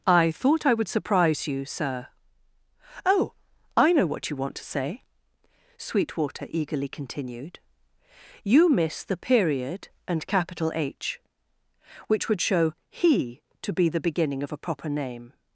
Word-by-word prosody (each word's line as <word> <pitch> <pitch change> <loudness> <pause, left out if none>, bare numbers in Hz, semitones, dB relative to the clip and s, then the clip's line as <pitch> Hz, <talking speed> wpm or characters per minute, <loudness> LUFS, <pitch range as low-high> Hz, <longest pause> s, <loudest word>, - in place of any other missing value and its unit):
I 170 -3 +7
thought 295 - +2
I 270 - +7
would 225 -1 0
surprise 180 -9 +2
you, 135 -1 -3
sir. 135 -2 -4 1.0
Oh, 380 +1 +3 0.4
I 330 - +7
know 295 - +5
what 155 - -4
you 150 - -4
want 135 0 -4
to - - -8
say!" 145 - -4 0.7
Sweetwater 155 - -2
eagerly 150 -3 -2
continued. 135 +2 -8 0.8
"You 295 - +7
miss 165 - +1
the 195 - -3
period 175 - +1 0.2
and 165 -3 -2
capital 175 -4 0
H 160 - -3 0.9
which 215 +1 +1
would 210 -5 +1
show 165 -5 +3 0.2
'he' 245 - +2 0.2
to 200 - -3
be 175 -3 +3
the 165 0 -2
beginning 155 -5 0
of 145 - -6
a 150 - -5
proper 155 -1 -5
name. 125 -4 -5
165 Hz, 145 wpm, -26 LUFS, 140-200 Hz, 1.0 s, I